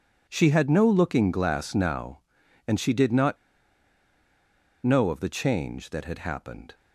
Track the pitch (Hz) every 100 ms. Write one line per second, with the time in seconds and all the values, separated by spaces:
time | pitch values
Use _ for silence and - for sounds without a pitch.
0 | _ _ _ - 160 160 139 165 226 190
1 | 175 143 98 95 90 71 - 110 87 67
2 | 60 67 _ _ _ _ - 104 - 117
3 | 131 127 139 - _ _ _ _ _ _
4 | _ _ _ _ _ _ _ _ 123 135
5 | 98 71 92 - 143 104 65 64 - 78
6 | 76 82 87 71 - 57 - - _